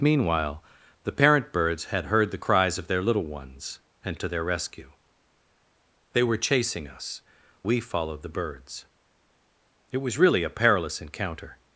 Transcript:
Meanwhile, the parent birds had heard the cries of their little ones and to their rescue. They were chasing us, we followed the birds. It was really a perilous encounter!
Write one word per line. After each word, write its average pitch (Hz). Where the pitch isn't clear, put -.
Meanwhile, 82
the 104
parent 143
birds 82
had 90
heard 107
the 92
cries 92
of 85
their 92
little 107
ones 67
and 87
to 90
their 82
rescue. 85
They 123
were 117
chasing 110
us, -
we 117
followed 80
the 82
birds. 78
It 135
was 131
really 135
a 80
perilous 95
encounter! 82